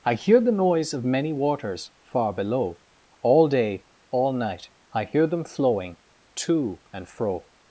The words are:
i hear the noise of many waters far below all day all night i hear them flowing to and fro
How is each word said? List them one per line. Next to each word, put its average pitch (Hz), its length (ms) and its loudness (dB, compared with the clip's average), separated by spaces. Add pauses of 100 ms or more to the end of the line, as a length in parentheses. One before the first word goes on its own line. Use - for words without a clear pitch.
i 120 120 2
hear 226 260 6
the 233 100 2
noise 180 420 2
of 123 120 -6
many 135 260 0
waters 139 600 -4 (100)
far 113 320 -2
below 101 460 -2 (420)
all 151 260 6
day 110 380 -2 (240)
all 131 240 -2
night 110 360 -6 (240)
i 110 120 -2
hear 156 220 2
them 165 180 -4
flowing 98 520 -2 (380)
to 139 440 -2 (120)
and 95 160 -12
fro 98 380 -6 (240)